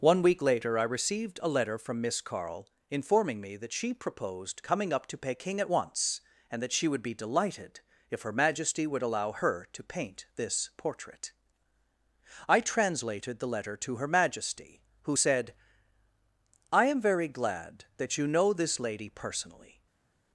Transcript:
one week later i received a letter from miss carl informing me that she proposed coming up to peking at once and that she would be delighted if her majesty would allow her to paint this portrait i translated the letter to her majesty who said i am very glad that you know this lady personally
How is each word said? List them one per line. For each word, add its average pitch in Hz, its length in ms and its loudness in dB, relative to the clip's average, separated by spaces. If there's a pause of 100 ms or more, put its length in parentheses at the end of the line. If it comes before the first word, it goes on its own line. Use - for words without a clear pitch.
one 175 220 6
week 175 180 6
later 117 380 4
i 113 140 2
received 208 480 -4
a 170 80 0
letter 113 280 2
from 117 240 -4
miss 117 200 -2
carl 87 460 -6 (220)
informing 143 500 2
me 98 180 -8
that 113 140 -8
she 240 220 -2
proposed 95 680 -6
coming 190 280 0
up 135 140 0
to - 120 -10
peking 180 420 -4
at 190 100 -2
once - 540 0 (280)
and 117 140 -4
that 123 80 -4
she - 160 0
would 139 160 0
be 117 100 -4
delighted 135 680 -4 (280)
if 113 140 -6
her 110 80 -4
majesty 151 560 2
would 135 160 0
allow 107 300 0
her 101 400 0
to - 100 -14
paint - 440 -10 (100)
this - 400 -4
portrait - 560 -8 (1120)
i 196 140 6
translated 123 800 -2
the 131 80 -4
letter 104 260 -4
to 123 220 -6
her 135 100 -4
majesty 151 760 -2 (220)
who 147 140 0
said 127 400 2 (1160)
i 220 180 6
am 285 120 2
very 185 280 2
glad 104 580 -4 (100)
that - 220 -2
you 147 80 2
know 170 260 4
this 170 260 0
lady 110 300 -4
personally - 720 -10 (540)